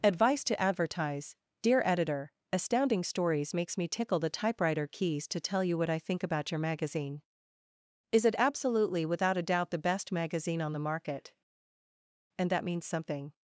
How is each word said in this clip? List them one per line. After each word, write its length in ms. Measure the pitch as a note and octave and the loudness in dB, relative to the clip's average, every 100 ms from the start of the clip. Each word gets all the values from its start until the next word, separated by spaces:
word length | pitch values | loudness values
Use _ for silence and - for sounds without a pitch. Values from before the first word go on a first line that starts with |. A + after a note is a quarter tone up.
Advice 400 | G#3 F3 A3+ C#4 | 4 4 2 4
to 140 | - - | 0 0
Advertise 760 | F#3+ F#3 E3 - D3+ C#3+ - - _ _ | 0 0 -2 -2 -4 -4 -8 -18 _ _
Dear 220 | A3+ B3+ | 2 4
Editor: 460 | F#3 F3 D#3 C#3+ C#3+ _ _ | 4 2 2 -2 -6 _ _
Astounding 520 | F3+ - A#3+ C#4 G3 | -4 0 0 2 2
Stories 500 | E3+ - E3+ D3+ D3 | 0 0 2 2 0
makes 240 | - F3 - | -2 -2 -2
me 100 | E3+ | -4
tickle 320 | - A3+ E3+ | -2 0 0
the 120 | D#3+ | 0
typewriter 580 | - A3 A#3 E3 D3+ D3 | -2 -2 0 0 2 -2
keys 400 | - F3+ D3 - | -2 0 0 -4
to 140 | E3+ | -6
tell 200 | - G3 | -2 -2
you 160 | F#3 E3 | 0 0
what 120 | E3 | 0
I 100 | D#3+ | -2
think 240 | - F3+ | -2 -4
about 280 | F3 D#3 - | 0 -2 -2
your 80 | D#3 | -2
magazine. 640 | D#3+ D#3 D#3 D#3+ C#3+ C#3+ _ _ _ _ _ _ _ _ _ | -2 -2 -2 -2 -4 -8 _ _ _ _ _ _ _ _ _
Is 100 | A3 | 4
it 100 | A3 G#3+ | 4 4
absolutely 680 | C4 C#4 C4 A3+ G#3+ F3 | 0 2 0 2 2 2
without 320 | D#3+ E3+ F#3 F#3 | 0 0 2 0
a 60 | |
doubt 300 | E3+ F3 F3 | 0 0 0
the 60 | E3 | -2
best 320 | F3 F#3+ - | 0 -2 -2
magazine 520 | F3+ E3 E3 E3+ E3 | -2 -2 -2 -2 -2
on 100 | D#3 | -2
the 80 | D3+ | -2
market, 560 | D3+ D#3+ - C#3 - _ _ _ _ _ _ _ _ _ _ - | -2 -4 -6 -8 -10 _ _ _ _ _ _ _ _ _ _ -4
and 120 | F3+ | 0
that 120 | F3+ | 0
means 240 | F3+ E3+ - | 0 -4 -4
something. 460 | E3 D#3+ C#3+ C#3+ _ _ | -6 -4 -8 -8 _ _